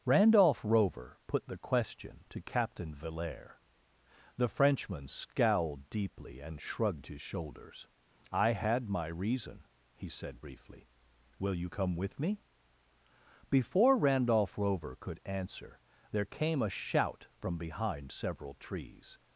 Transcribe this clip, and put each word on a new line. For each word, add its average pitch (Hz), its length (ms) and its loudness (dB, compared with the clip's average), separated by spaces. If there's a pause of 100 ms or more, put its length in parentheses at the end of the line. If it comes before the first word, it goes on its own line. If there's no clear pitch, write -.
Randolph 190 600 6
Rover 104 600 2
put - 200 -2
the 92 120 -8
question - 720 -4
to 90 100 -8
Captain 101 500 -4
Villaire. 76 640 -6 (760)
The 123 120 0
Frenchman 113 600 0
scowled 85 840 0
deeply 98 480 -6
and 76 200 -8
shrugged 92 460 -2
his 73 160 -10
shoulders. 71 680 -8 (440)
"I 104 220 4
had 113 360 0
my 90 160 0
reason," 98 580 -4 (300)
he 90 160 -8
said - 320 -10
briefly. - 480 -16 (500)
"Will 98 180 0
you 87 140 -2
come 92 280 0
with 92 200 -2
me?" 190 220 -2 (1080)
Before 202 480 4
Randolph 127 600 4
Rover 95 380 0
could - 300 -8
answer - 560 -6 (320)
there 104 120 0
came 156 360 -2
a 107 80 0
shout - 580 -2 (140)
from 87 160 -2
behind 80 560 -4
several 76 420 -6
trees. - 640 -10 (180)